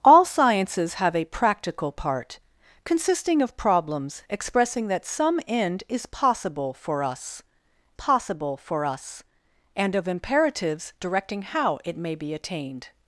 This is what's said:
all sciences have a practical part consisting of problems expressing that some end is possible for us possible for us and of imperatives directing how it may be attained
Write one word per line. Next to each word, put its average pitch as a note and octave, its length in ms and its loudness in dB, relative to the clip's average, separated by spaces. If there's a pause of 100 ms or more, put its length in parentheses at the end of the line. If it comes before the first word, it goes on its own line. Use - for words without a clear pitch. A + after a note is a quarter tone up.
all E4 220 10
sciences G3 680 2
have F3 200 0
a E3 100 0
practical G3 640 -2
part - 480 -6 (460)
consisting E4+ 580 2
of - 140 -4
problems D3+ 720 0
expressing A#3+ 560 0
that F#3 180 -2
some D#4+ 420 0
end F#3+ 400 -2
is A#3+ 200 -6
possible D3+ 680 -2
for C#3+ 300 -4
us - 400 -8 (500)
possible D3+ 640 -2
for D3 280 -4
us - 380 -8 (540)
and G3 180 0
of F#3 100 0
imperatives F#3 920 -2
directing F#3+ 440 -4
how G#3+ 420 -2
it E3+ 120 -6
may E3 180 -4
be D3+ 180 -8
attained C#3+ 560 -8 (180)